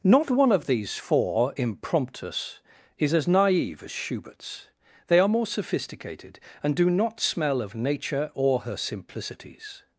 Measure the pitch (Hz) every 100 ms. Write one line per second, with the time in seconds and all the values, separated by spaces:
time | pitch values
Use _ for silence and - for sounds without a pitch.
0 | 185 262 311 254 269 190 139 117 104 -
1 | - 143 98 92 127 139 123 101 - 165
2 | 131 - 151 - - - _ - _ _
3 | 147 160 147 185 196 185 110 76 - -
4 | - 113 - - - - - _ _ _
5 | _ 175 202 226 226 - - 139 - 107
6 | 95 80 - - - - 151 147 175 175
7 | 220 - - - 151 135 104 110 127 147
8 | - 139 151 - 135 131 120 98 - 101
9 | - - - - - - - - _